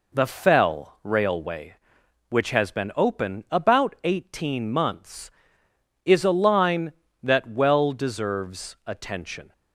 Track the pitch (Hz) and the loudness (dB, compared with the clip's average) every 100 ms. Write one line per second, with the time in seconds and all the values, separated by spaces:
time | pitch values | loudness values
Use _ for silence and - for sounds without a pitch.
0 | _ 135 131 - 185 147 92 76 73 _ | _ -2 -2 2 4 6 4 0 -12 _
1 | 104 107 101 87 80 82 76 _ _ _ | -2 0 0 -2 -6 -8 -10 _ _ _
2 | _ _ _ 120 - 120 101 - 101 - | _ _ _ -2 2 0 0 -4 -4 0
3 | 226 - 101 98 - 180 165 247 269 - | -2 0 -6 -6 -4 0 2 2 0 -4
4 | 175 185 - - 151 131 110 135 147 85 | -4 -4 -6 -8 -6 -4 -2 0 -2 -4
5 | - - - _ _ _ _ _ _ _ | -16 -18 -20 _ _ _ _ _ _ _
6 | - 180 190 180 208 208 180 170 165 _ | 2 2 4 2 2 4 2 0 -6 _
7 | _ _ 127 131 120 110 139 147 147 131 | _ _ 0 0 0 0 2 4 2 -2
8 | 135 107 104 98 92 95 - - - 101 | -6 -4 -4 -4 -6 -12 -16 -16 -12 -12
9 | - 95 82 - 73 _ _ | -8 -10 -10 -16 -18 _ _